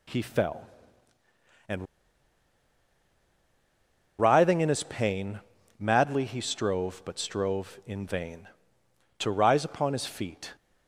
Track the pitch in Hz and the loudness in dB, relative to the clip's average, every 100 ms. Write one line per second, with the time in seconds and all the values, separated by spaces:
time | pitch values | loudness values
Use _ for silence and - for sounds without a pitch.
0 | - 123 110 - 90 73 - - - _ | -4 -6 -2 0 0 -4 -16 -20 -20 _
1 | _ _ _ _ _ _ - 95 92 _ | _ _ _ _ _ _ -8 -6 -6 _
2 | _ _ _ _ _ _ _ _ _ _ | _ _ _ _ _ _ _ _ _ _
3 | _ _ _ _ _ _ _ _ _ _ | _ _ _ _ _ _ _ _ _ _
4 | _ - 113 143 175 170 156 143 - - | _ 2 6 8 6 4 2 0 -4 -2
5 | 110 95 98 104 - _ _ _ 104 117 | 0 0 -6 -10 -14 _ _ _ 2 4
6 | 139 139 127 123 - - 107 92 92 - | 4 0 -4 -6 -6 -2 -2 0 -4 -6
7 | - - - 101 98 98 95 - - 98 | -12 -8 -6 -2 -2 -2 -6 -16 -10 -8
8 | 98 92 82 82 92 _ _ _ _ _ | -4 -4 -6 -12 -20 _ _ _ _ _
9 | _ _ 117 98 107 143 139 - 143 135 | _ _ -2 4 6 4 0 -4 -2 -2
10 | - - 95 - - - _ _ | -6 -8 -8 -8 -18 -18 _ _